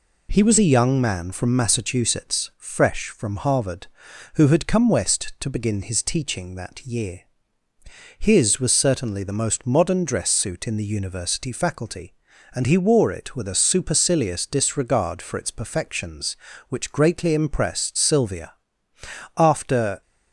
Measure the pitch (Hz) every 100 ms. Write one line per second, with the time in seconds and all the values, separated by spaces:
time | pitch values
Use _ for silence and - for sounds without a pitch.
0 | _ _ - 190 208 220 185 123 127 135
1 | 120 92 87 - 120 127 117 - 107 127
2 | 113 - - - - _ - - 131 -
3 | - - 107 101 143 135 98 87 - _
4 | - - - - 147 165 - 214 240 143
5 | 92 - - - 139 127 113 104 92 113
6 | - 165 - - 90 92 90 - 135 117
7 | 101 87 _ _ _ _ _ _ - -
8 | - _ - 214 110 - 127 - 139 131
9 | 123 98 98 101 110 - 123 135 180 185
10 | 165 110 - - 104 90 - 107 104 107
11 | 95 92 87 - 131 117 170 - 113 92
12 | 82 _ _ _ - 127 127 185 185 233
13 | 127 82 - 135 98 90 - 185 - 151
14 | - 170 104 87 - 139 - - 120 123
15 | 85 82 - 95 - - 117 160 - -
16 | 87 78 - - - - _ 127 - -
17 | 156 170 175 151 156 - 98 - - -
18 | - 151 113 90 78 _ _ _ _ _
19 | - - - - 160 143 - 127 107 95
20 | _ _ _